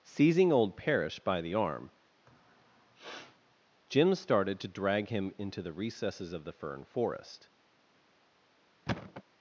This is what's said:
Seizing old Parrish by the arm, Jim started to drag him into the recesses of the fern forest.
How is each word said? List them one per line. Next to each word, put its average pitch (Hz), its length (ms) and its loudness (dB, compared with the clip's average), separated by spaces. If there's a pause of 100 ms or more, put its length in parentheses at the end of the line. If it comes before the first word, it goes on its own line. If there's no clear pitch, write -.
Seizing 165 480 4
old 110 260 4
Parrish 95 420 -2
by 92 220 0
the 82 120 -4
arm, 80 380 -2 (1900)
Jim 170 280 4
started 98 460 2
to - 80 -8
drag 98 420 -2
him 98 280 -2
into 98 240 -6
the 85 120 -8
recesses 98 580 -6
of 78 140 -10
the 85 60 -10
fern 69 340 -10
forest. - 640 -6 (1900)